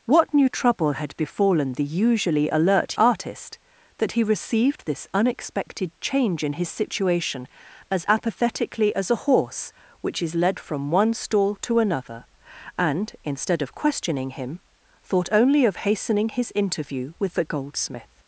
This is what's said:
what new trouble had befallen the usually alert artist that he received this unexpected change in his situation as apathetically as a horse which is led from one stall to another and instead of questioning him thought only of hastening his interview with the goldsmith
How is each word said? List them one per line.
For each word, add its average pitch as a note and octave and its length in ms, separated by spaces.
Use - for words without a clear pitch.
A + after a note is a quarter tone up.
what D4+ 280
new C#4 160
trouble D#3+ 440
had C#3+ 220
befallen D#3 580
the C#3+ 100
usually E3 680
alert F3 480
artist - 640
that G#3+ 160
he A#3 100
received A3 640
this - 280
unexpected - 880
change G#3 460
in D3 80
his E3+ 160
situation F3 760
as F#3 140
apathetically A3 880
as G3 160
a - 160
horse E3 460
which - 200
is E3 140
led F3 240
from C#3+ 320
one G#3+ 200
stall G3+ 500
to A#3 180
another C3+ 460
and E3+ 360
instead D3+ 400
of - 100
questioning C#3 560
him C3+ 300
thought F3+ 300
only B3+ 340
of F#3+ 120
hastening G#3+ 520
his - 240
interview D#3 640
with F#3+ 160
the E3+ 100
goldsmith - 840